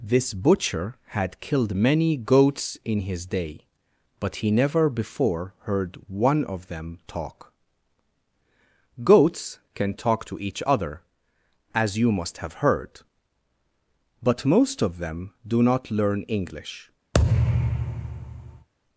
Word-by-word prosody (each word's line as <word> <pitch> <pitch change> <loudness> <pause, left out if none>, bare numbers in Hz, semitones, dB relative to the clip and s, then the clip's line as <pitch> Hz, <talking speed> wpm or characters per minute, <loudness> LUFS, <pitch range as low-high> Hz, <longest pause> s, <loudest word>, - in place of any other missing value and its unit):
This 125 +3 +1
Butcher 95 +2 +1
had 95 -3 -4
killed 125 -9 -1
many 150 +9 +3
goats 135 +4 +3
in 110 -2 -1
his 90 -2 -6
day, 85 -5 -6 0.5
but - - -5
he 105 - -1
never 145 +8 +3
before 95 - -3
heard 95 -3 -3
one 130 +10 +2
of 95 -1 -9
them 85 0 -10
talk. - - -10 1.5
Goats - - +5 0.2
can 100 0 -2
talk 115 +1 -1
to - - -10
each 100 -2 -6
other, - - 0 0.7
as 110 -2 +1
you 120 0 +4
must 85 -5 -4
have - - -7
heard; - - 0 1.2
but 120 -1 +1
most 255 - +4
of 90 -3 0
them 85 +3 -8
do 115 +2 +2
not 125 +1 +2
learn 100 -2 0
English. 100 -6 -7
105 Hz, 115 wpm, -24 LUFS, 95-125 Hz, 1.5 s, Goats